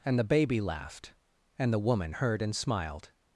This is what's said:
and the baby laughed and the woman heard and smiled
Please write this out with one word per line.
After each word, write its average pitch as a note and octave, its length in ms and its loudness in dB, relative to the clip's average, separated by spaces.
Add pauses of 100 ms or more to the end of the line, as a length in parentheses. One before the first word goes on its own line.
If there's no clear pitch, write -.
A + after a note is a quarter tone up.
and B2+ 140 2
the A#2+ 60 4
baby B2+ 380 4
laughed - 520 -8 (460)
and B2 120 2
the A2 80 2
woman G#2 340 0
heard A2 280 0
and G#2+ 140 -2
smiled D#2+ 560 -4 (240)